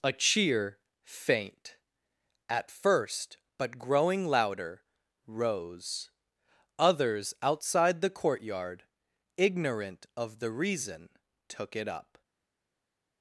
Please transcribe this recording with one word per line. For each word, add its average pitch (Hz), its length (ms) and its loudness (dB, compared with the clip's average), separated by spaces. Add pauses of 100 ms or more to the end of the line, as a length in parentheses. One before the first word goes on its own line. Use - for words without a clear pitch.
A 135 80 2
cheer, 120 680 2 (240)
faint, - 720 -2 (720)
at 117 220 -2
first, - 680 0 (220)
but 123 180 -6
growing 156 500 2
louder, 98 540 0 (460)
rose; 101 840 -4 (720)
others 139 640 2
outside 165 580 2
the 190 80 0
courtyard, 101 760 -2 (520)
ignorant 139 720 0 (100)
of 113 220 -6
the 117 100 -2
reason, 110 600 -4 (380)
took - 280 -10
it 110 120 -4
up. - 300 -10 (1040)